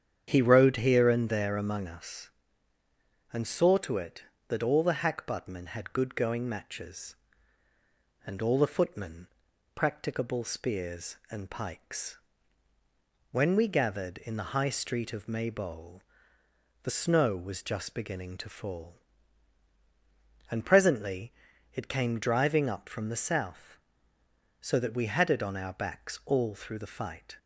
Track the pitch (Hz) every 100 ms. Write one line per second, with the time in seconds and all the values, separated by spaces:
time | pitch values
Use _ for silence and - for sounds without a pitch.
0 | _ _ - 139 120 127 135 127 127 123
1 | 120 120 113 110 101 101 104 104 90 82
2 | - - - _ _ _ _ _ _ _
3 | _ _ _ 117 110 - 175 190 - 107
4 | 85 - - _ _ 110 117 147 175 151
5 | 165 - - 101 - 90 90 117 98 -
6 | 131 - 117 120 123 104 - - 85 -
7 | - - _ _ _ _ _ _ _ _
8 | _ _ - 98 113 131 147 - - -
9 | 90 82 90 _ _ _ _ - 151 -
10 | - 143 120 123 113 - 131 101 87 85
11 | - - _ 107 95 - 101 82 _ -
12 | - - _ _ _ _ _ _ _ _
13 | _ _ _ 123 151 196 226 165 117 101
14 | 92 90 - 110 95 135 139 - - 123
15 | 110 107 - 113 117 110 92 80 85 92
16 | _ _ _ _ _ _ _ _ - -
17 | - 165 131 95 92 92 - 101 - -
18 | 107 92 92 90 104 - 104 87 82 87
19 | _ _ _ _ _ _ _ _ _ _
20 | _ _ _ _ - 117 - 196 185 123
21 | 101 92 110 _ - _ _ - - 135
22 | 120 113 120 117 147 156 139 98 - -
23 | 110 113 - 165 95 - - - _ _
24 | _ _ _ _ _ _ - 131 117 120
25 | 110 120 175 127 101 98 95 95 95 -
26 | - - - 135 117 101 - 110 104 -
27 | 104 80 - -